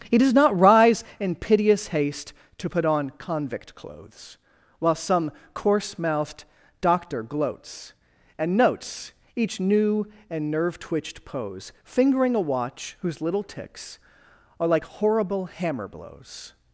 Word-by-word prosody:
He 235 - +5
does 260 +1 +5
not 280 -6 +6
rise 225 +4 +8 0.2
in 190 -4 -2
piteous 210 +2 +3
haste 145 -3 -3 0.3
To 175 - -5
put 170 -1 -2
on 150 -3 +1
convict 150 -7 -7
clothes, - - -18 0.4
While 165 0 +2
some 165 -1 0 0.2
coarse 205 -1 -1
mouthed 150 -2 -3 0.4
Doctor 175 -8 0
gloats, 145 +6 -6 0.4
and 165 +6 -1
notes 250 - +1 0.2
Each 230 -4 -2
new 210 +2 +2 0.2
and 155 -2 -4
nerve 165 +2 -2
twitched 160 -1 -7
pose, 100 -8 -9
Fingering 260 -1 +2
a 215 - +2
watch 130 -5 -5
whose 170 -5 -5
little 180 +6 -2
ticks - - -14 0.6
Are 165 - 0
like 165 -1 +2
horrible 205 0 -1
hammer 160 - -5
blows. - - -16
175 Hz, 135 wpm, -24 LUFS, 150-210 Hz, 0.6 s, rise